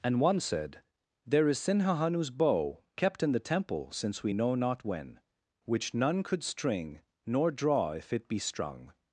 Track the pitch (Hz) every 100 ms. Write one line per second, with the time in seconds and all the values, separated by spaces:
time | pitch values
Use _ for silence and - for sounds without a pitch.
0 | 127 123 151 196 - 80 76 - _ _
1 | _ _ - 147 151 135 - 202 190 160
2 | 165 170 147 127 156 92 73 69 _ -
3 | 190 - 156 120 - 170 196 82 67 -
4 | 107 101 107 101 117 127 123 123 110 85
5 | 67 60 _ _ _ _ - 113 - 117
6 | 135 185 185 180 - - 143 98 78 73
7 | _ _ - 127 165 135 147 139 82 80
8 | - 117 - 107 - - 76 65 64 -
9 | _